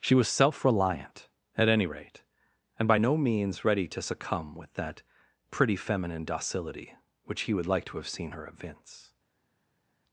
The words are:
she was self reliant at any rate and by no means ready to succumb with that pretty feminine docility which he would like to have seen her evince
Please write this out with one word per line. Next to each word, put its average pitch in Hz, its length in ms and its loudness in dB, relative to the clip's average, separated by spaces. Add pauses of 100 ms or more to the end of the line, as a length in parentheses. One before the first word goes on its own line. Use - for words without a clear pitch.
she - 120 4
was 127 120 6
self - 380 2
reliant 95 640 0 (260)
at 110 140 4
any 110 160 4
rate 73 400 -8 (540)
and 110 100 2
by 107 100 6
no 117 200 2
means 107 480 0
ready 101 240 2
to - 120 -8
succumb 78 540 -6
with 82 200 -14
that 78 280 -6 (480)
pretty 117 240 2
feminine 87 500 -4
docility 80 720 -6 (300)
which - 180 -6
he 113 120 -2
would 87 120 0
like 90 200 0
to - 100 -12
have 78 120 -8
seen 82 220 -8
her 78 180 -10
evince - 680 -16 (1000)